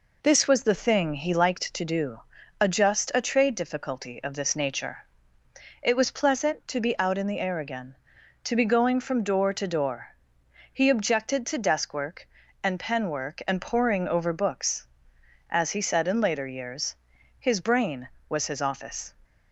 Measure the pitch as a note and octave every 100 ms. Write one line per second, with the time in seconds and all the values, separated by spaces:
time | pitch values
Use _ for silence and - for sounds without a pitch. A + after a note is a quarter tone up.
0 | _ _ D4 D4+ - C4 A3 G3 - G#3+
1 | E3 D3 E3 E3+ F3 F3+ - - E3+ E3
2 | C#3 A2+ - - - _ G3+ F3+ G3+ G#3
3 | - B3+ - C4+ C#4 A3+ E3 D3+ - C3
4 | B2 A#2+ C#3+ C#3 C#3 D3+ C#3 - C3+ -
5 | - _ _ _ _ - - - - B3
6 | B3+ - C#4+ C4 D4+ D#4 - B3+ A#3 -
7 | F#3+ F#3+ G3+ G3+ F#3 F3 C#3 C3 B2+ -
8 | _ - - _ - A#3 A3 A#3 B3 B3+
9 | - B3+ G3+ F#3+ G3 G3 F#3+ E3 C#3 A#2+
10 | - _ _ _ _ _ - - C4+ A#3+
11 | G#3 A3+ - C4+ A#3 D4+ F#3+ D#3 - D3
12 | C#3+ - - _ _ _ G3 F#3 - A#3
13 | G3+ C#3+ C3+ - - F#3 - A#3+ A#3+ G3
14 | E3+ E3+ E3+ E3 G3 C3 - - - _
15 | - _ _ _ _ F3 E3 G#3 - E3+
16 | E3 A3+ G#3 D3 C3+ C3 B2 C3 - -
17 | _ _ _ _ C4 G#3 G#3+ B3 G#3 C3
18 | B2+ - _ D3+ - C#3 C#3 C3+ C3 -
19 | - _ _ _ _